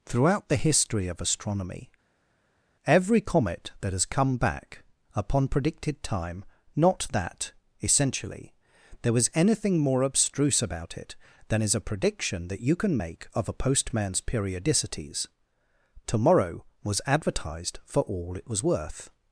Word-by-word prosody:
Throughout 165 Hz, +12 st, +2 dB
the -, -, +3 dB
history 115 Hz, -, +3 dB
of 85 Hz, -1 st, -8 dB
astronomy, 95 Hz, +2 st, -3 dB, 0.9 s
every 185 Hz, +9 st, +5 dB
comet -, -, -1 dB
that 100 Hz, -, -4 dB
has 95 Hz, -2 st, +3 dB
come 135 Hz, -2 st, +1 dB
back -, -, -3 dB, 0.3 s
upon 140 Hz, 0 st, 0 dB
predicted 150 Hz, +1 st, -3 dB
time 90 Hz, -1 st, -6 dB, 0.3 s
not 180 Hz, +5 st, +3 dB
that, -, -, -4 dB, 0.3 s
essentially, 140 Hz, -3 st, +2 dB, 0.5 s
there 120 Hz, -, +1 dB
was 120 Hz, -1 st, +5 dB
anything 195 Hz, +1 st, +3 dB
more 130 Hz, -3 st, +2 dB
abstruse 135 Hz, +1 st, +4 dB
about 85 Hz, 0 st, -7 dB
it -, -, -13 dB, 0.3 s
than 110 Hz, 0 st, +1 dB
is 105 Hz, -2 st, +3 dB
a -, -, -2 dB
prediction 100 Hz, -, -3 dB
that 100 Hz, +4 st, -8 dB
you 145 Hz, +7 st, +2 dB
can 180 Hz, -, 0 dB
make 80 Hz, -7 st, -7 dB
of -, -, -2 dB
a -, -, -5 dB
postman's 110 Hz, -7 st, 0 dB
periodicities 95 Hz, -6 st, -2 dB, 0.8 s
tomorrow -, -, +3 dB, 0.2 s
was 105 Hz, -1 st, 0 dB
advertised 85 Hz, +2 st, -2 dB
for 140 Hz, -, 0 dB
all 90 Hz, -3 st, -7 dB
it -, -, -16 dB
was 110 Hz, -4 st, -2 dB
worth. -, -, -3 dB
120 Hz, 135 wpm, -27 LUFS, 95-145 Hz, 0.9 s, every